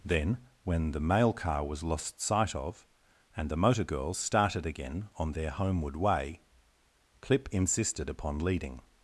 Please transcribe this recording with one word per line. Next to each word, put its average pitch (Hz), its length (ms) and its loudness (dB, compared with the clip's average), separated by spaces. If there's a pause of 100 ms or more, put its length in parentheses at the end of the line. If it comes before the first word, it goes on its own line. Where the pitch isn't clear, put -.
Then, 85 360 0 (240)
when 82 280 0
the 76 80 -4
mail 101 340 4
car 76 300 -2
was 73 200 -6
lost 80 360 -4
sight 107 360 0
of, 73 320 -6 (500)
and 76 120 -2
the 76 80 0
motor 110 260 4
girls 76 340 -4
started 101 500 0
again 78 500 -6
on 78 160 -2
their 78 180 -2
homeward 82 460 0
way, 80 460 0 (760)
Clip - 320 2
insisted - 560 0
upon 73 300 -4
leading. 78 420 -2 (240)